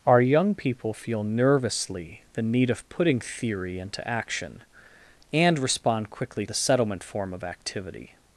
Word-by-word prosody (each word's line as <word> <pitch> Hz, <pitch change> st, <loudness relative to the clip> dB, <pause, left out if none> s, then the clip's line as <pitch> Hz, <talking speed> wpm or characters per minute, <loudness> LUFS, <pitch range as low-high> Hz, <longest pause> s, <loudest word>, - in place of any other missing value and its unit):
Our 125 Hz, -1 st, +9 dB
young 155 Hz, +11 st, +5 dB
people 120 Hz, -, -4 dB
feel 110 Hz, 0 st, -5 dB
nervously 110 Hz, -, +1 dB
the 115 Hz, -, -2 dB
need 125 Hz, +2 st, +2 dB
of 110 Hz, -, -4 dB
putting 160 Hz, -10 st, +2 dB
theory 95 Hz, -6 st, -5 dB
into 95 Hz, +3 st, -9 dB
action, -, -, -4 dB, 0.7 s
and 165 Hz, 0 st, +5 dB
respond 115 Hz, -4 st, +1 dB
quickly 105 Hz, -1 st, -6 dB
the -, -, -10 dB
Settlement 115 Hz, -9 st, +2 dB
form 95 Hz, -3 st, -6 dB
of 90 Hz, -, -12 dB
activity. 85 Hz, -1 st, -9 dB
115 Hz, 145 wpm, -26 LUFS, 100-130 Hz, 0.7 s, Our